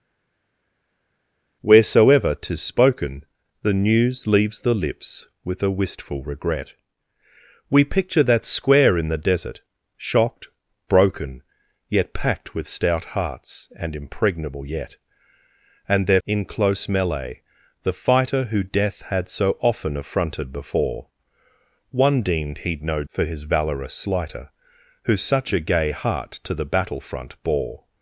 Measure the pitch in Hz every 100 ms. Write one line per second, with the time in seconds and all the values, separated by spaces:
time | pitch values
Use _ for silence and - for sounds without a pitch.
0 | _ _ _ _ _ _ _ _ _ _
1 | _ _ _ _ _ _ 101 110 107 117
2 | 113 143 95 73 - 82 - - 131 -
3 | 69 69 _ _ _ _ 107 98 101 113
4 | 120 127 110 104 107 - 123 113 80 -
5 | - - - _ - 92 98 95 98 -
6 | - 69 69 71 85 76 67 - _ _
7 | _ _ _ _ - _ _ 143 143 196
8 | 185 170 123 117 - - - 139 131 87
9 | 78 80 92 90 - - _ _ _ _
10 | - 120 117 _ - _ _ _ _ 92
11 | 98 - 71 65 _ _ _ _ _ 101
12 | 90 - - 98 - 82 76 - 87 82
13 | - 101 82 64 - - - - 87 73
14 | 73 - 107 85 76 69 69 78 65 -
15 | _ _ _ _ _ _ _ _ - 98
16 | 95 95 - 104 95 - 101 98 - 95
17 | 92 73 64 - _ _ _ _ 95 -
18 | - 127 127 135 120 107 92 98 101 -
19 | - 95 92 - 98 - 120 - 80 71
20 | - - 82 - 67 71 71 85 69 58
21 | - _ _ _ _ _ _ _ _ 123
22 | 139 139 98 80 73 73 - 78 76 78
23 | 76 - 80 78 76 80 78 69 67 -
24 | 101 92 78 - 67 _ _ _ _ _
25 | - 104 - 135 - 98 78 85 78 71
26 | 123 78 57 - - 80 73 92 92 67
27 | - 65 65 - 82 73 62 57 _ _